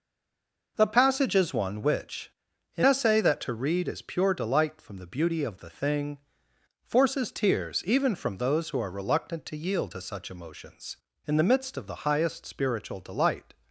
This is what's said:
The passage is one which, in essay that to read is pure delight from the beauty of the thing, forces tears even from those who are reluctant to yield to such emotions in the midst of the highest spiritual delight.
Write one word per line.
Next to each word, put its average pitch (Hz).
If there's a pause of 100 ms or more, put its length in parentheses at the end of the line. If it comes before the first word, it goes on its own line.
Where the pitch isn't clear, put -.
(760)
The 214
passage 254
is 190
one 104
which, - (420)
in 170
essay 233
that 165
to 127
read 156
is 98
pure 190
delight 143
from -
the 90
beauty 156
of 101
the 87
thing, 147 (640)
forces 262
tears 98
even 247
from 98
those 143
who 131
are 98
reluctant 120
to 156
yield 165
to 92
such -
emotions 85 (280)
in 151
the 160
midst 262
of 101
the -
highest 151
spiritual 117
delight. 110 (140)